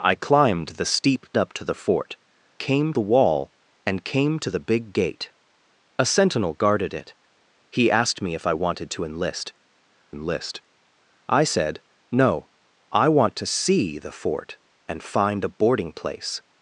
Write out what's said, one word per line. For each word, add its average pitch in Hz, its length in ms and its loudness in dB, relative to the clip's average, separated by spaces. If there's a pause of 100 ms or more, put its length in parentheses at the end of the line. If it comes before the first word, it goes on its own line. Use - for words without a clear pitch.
I 92 120 4
climbed 110 540 2
the - 160 -6
steep - 520 -2
up 98 160 0
to - 120 -12
the 80 80 -4
fort, - 440 -2 (400)
came 147 360 0
the 135 80 0
wall 98 520 2 (320)
and 95 180 -2
came 147 380 0
to - 100 -4
the 87 80 -2
big 110 340 -2
gate. - 380 -4 (680)
A 131 80 2
sentinel 120 500 2
guarded 101 380 0
it. 73 220 -12 (560)
He 117 200 2
asked 117 300 0
me 87 140 -4
if 80 100 -10
I 85 80 2
wanted 82 380 -4
to 90 140 -6
enlist 80 480 -8 (580)
enlist. 78 500 -8 (680)
I 139 160 2
said, 78 380 -2 (280)
"No, 120 380 2 (420)
I 113 180 4
want 135 280 4
to 104 100 -8
see 104 520 0
the 73 140 -12
fort, - 460 -6 (300)
and 80 140 -8
find 101 420 0
a 92 40 -4
boarding 107 440 0
place." - 500 -8 (200)